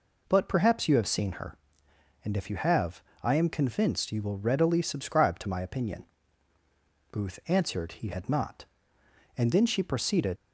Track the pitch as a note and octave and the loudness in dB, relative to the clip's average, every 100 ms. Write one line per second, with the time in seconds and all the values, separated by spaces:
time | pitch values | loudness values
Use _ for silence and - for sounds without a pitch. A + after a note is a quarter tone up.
0 | _ _ _ F#3+ - F3 G#3 A#3 - C3+ | _ _ _ 2 4 4 4 2 4 4
1 | G2 - G2+ F2 - - _ _ _ _ | 4 -2 -4 -4 -12 -12 _ _ _ _
2 | _ _ A2+ G2 - G2+ E3 D#3+ F2 - | _ _ -4 -4 -4 -4 2 2 0 -6
3 | _ _ A2+ D3 E3+ - C3 - G#3 F#2+ | _ _ 0 2 0 0 -2 0 0 0
4 | - G#2+ G#2 G2+ G#2+ C#3 E3 E3+ E3 C#3+ | -4 -4 -4 -2 0 2 2 2 -2 -6
5 | - D#3+ A#2 E2+ G2+ F#2 F2+ C3 A2+ F2 | 0 2 2 0 -4 -4 -4 -4 -4 -6
6 | - _ _ _ _ _ _ _ _ _ | -12 _ _ _ _ _ _ _ _ _
7 | _ G#2+ G2 - - F#3 F3 F#2 E2 - | _ -4 -4 -6 -2 0 0 -4 -6 -8
8 | G#2 F#2 - C#3+ G2+ - - _ _ _ | -8 -6 -2 -2 -2 -10 -20 _ _ _
9 | _ _ _ - A#2+ E3+ A3+ - F3+ B2+ | _ _ _ -2 2 4 2 0 -2 -2
10 | - G3 G2+ F2 _ | 0 0 0 -4 _